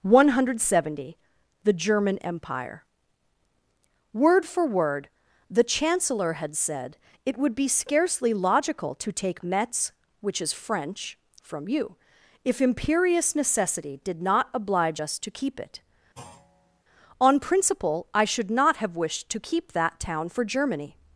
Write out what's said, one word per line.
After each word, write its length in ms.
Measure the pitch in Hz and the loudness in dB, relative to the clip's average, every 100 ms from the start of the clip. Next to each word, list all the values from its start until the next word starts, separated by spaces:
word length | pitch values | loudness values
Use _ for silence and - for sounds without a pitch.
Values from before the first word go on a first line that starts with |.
One 260 | 190 247 285 | 8 8 8
hundred 300 | 247 254 226 | 6 0 0
seventy 600 | - 175 151 147 135 - _ _ _ _ | 2 2 2 -8 -12 -16 _ _ _ _
The 100 | 214 | 0
German 440 | 180 185 208 202 190 | 0 2 2 2 -2
Empire 640 | - 170 - 127 123 - _ _ _ _ _ _ _ _ _ _ _ _ _ | -4 -8 -8 -8 -8 -14 _ _ _ _ _ _ _ _ _ _ _ _ _
Word 340 | 214 302 370 370 | 2 6 6 2
for 180 | 359 | -2
word, 440 | 320 190 156 143 - _ _ _ _ | 0 2 0 -2 -8 _ _ _ _
the 160 | 185 | 2
Chancellor 720 | 233 - 311 359 - 226 170 | 2 2 2 2 0 0 -2
had 240 | 156 156 151 | -2 -6 -4
said:" 400 | - 143 127 - _ _ | -4 -4 -10 -14 _ _
It 120 | - - | -6 -2
would 160 | 285 | -2
be 140 | 220 277 | 0 0
scarcely 680 | - - 294 349 - 240 | 0 2 2 2 0 0
logical 600 | 208 185 240 302 - 147 | 0 2 2 0 -6 -8
to 160 | 143 - | -6 -8
take 320 | - 190 175 | -4 -6 -6
Metz, 480 | 175 190 240 - - _ _ _ | -4 -2 -2 -4 -6 _ _ _
which 220 | 202 - | -6 -4
is 120 | 156 | -6
French, 680 | - - 208 143 208 - - _ _ | -6 -4 -4 -4 -10 -12 -14 _ _
from 260 | - 151 147 | -12 -10 -4
you, 300 | 294 - - _ _ _ _ 262 | -4 -4 -10 _ _ _ _ -4
if 160 | 247 | 2
imperious 720 | 254 - - 330 359 339 330 294 | 2 2 0 2 2 2 0 0
necessity 640 | 277 - 180 - 147 139 | 0 0 0 -2 -8 -10
did 200 | - 170 | -8 -4
not 260 | 185 214 - | 0 0 0
oblige 480 | 247 196 185 165 156 | -6 -2 0 0 -2
us 180 | 151 - | -8 -8
to 140 | - | -10
keep 280 | - 269 - | -6 -8 -6
it. 200 | - - _ _ _ - - - _ _ _ _ _ _ _ _ | -16 -18 _ _ _ -20 -20 -20 _ _ _ _ _ _ _ _
On 180 | 262 277 | 4 4
principle, 680 | - 381 - 392 175 156 - | 2 2 2 0 -2 -2 -2
I 100 | 208 | 0
should 260 | 214 - 202 | 0 0 -2
not 280 | 233 294 - | 2 2 2
have 180 | 214 | -4
wished 320 | 170 156 - - | -2 -4 -4 -8
to 100 | 226 | -10
keep 320 | - 330 - | -4 -4 -2
that 260 | 165 165 _ | -2 -2 _
town 300 | - 156 170 | -6 -4 -4
for 160 | - | -4
Germany. 500 | 220 247 285 156 147 _ _ | -2 -2 -2 -2 -8 _ _